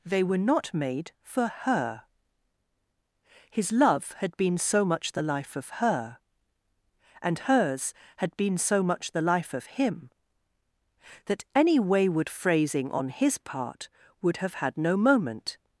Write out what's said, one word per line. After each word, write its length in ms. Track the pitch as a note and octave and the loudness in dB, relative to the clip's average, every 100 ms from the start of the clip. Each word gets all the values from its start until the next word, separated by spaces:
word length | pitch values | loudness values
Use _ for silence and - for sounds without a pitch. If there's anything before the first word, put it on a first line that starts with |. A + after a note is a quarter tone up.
They 180 | E3+ F#3+ | -2 0
were 140 | F#3 F#3 | 0 0
not 360 | G#3 D#4 - | 2 0 0
made 380 | D#3+ C#3 C3 E3+ _ | -4 -2 -4 -8 _
for 260 | - - A#3 | -8 -4 -4
her. 560 | - - A3 A#2+ A2+ _ _ _ _ _ _ _ _ _ _ _ _ _ - _ | -4 -2 0 -2 -8 _ _ _ _ _ _ _ _ _ _ _ _ _ -20 _
His 220 | - F#3+ | -4 0
love 420 | A3+ C#4 C#3+ - - | 4 4 4 -2 -8
had 180 | F#3 - | -8 0
been 200 | F#3 F3 | 0 2
so 280 | - G#3 | 2 2
much 260 | G3 E3 - | 2 0 -4
the 100 | - | -4
life 340 | D3+ C#3+ C#3 | -4 -4 -6
of 140 | C#3+ - - | -10 -10 -2
her. 380 | A#3 D3+ A2+ B2 _ _ _ _ _ _ _ _ _ - | 0 0 -6 -14 _ _ _ _ _ _ _ _ _ -6
And 180 | F3 E3 | -4 -2
hers 540 | - C4 E3 C3+ - - - - | 2 2 2 -2 -6 -10 -20 -6
had 180 | F#3 - | -6 -2
been 200 | G3+ F3+ | -2 0
so 240 | - G3+ | 2 2
much 300 | F3+ F3 - | 2 -2 -4
the 100 | E3 | -2
life 320 | E3 F3 E3 | 0 0 -2
of 120 | C3 | -10
him. 440 | - - C4 E3+ B2+ _ _ _ _ _ _ _ _ _ - - | -10 -2 -2 -2 -14 _ _ _ _ _ _ _ _ _ -20 -18
That 180 | - G3+ - | -6 -6 0
any 260 | C4+ E4 D4+ | 2 4 4
wayward 500 | F#3 G3 F#3+ D#3+ D3+ | 4 4 4 2 -2
phrasing 640 | - F#3 D#3+ D3+ D3 C3 | -2 2 2 2 0 -2
on 180 | C3+ C3+ | -4 -4
his 280 | - C#4 - | 0 0 0
part 520 | - C3+ A#2+ - - _ - _ | -6 -6 -8 -10 -20 _ -20 _
Would 160 | F3+ E3+ | -2 -2
have 180 | F#3 | -6
had 220 | - C3+ C#3 | -2 -4 0
no 180 | E3 | 0
moment. 640 | F#3+ A#3+ C4+ C#3 A2 - - _ _ | 2 4 4 2 -6 -12 -16 _ _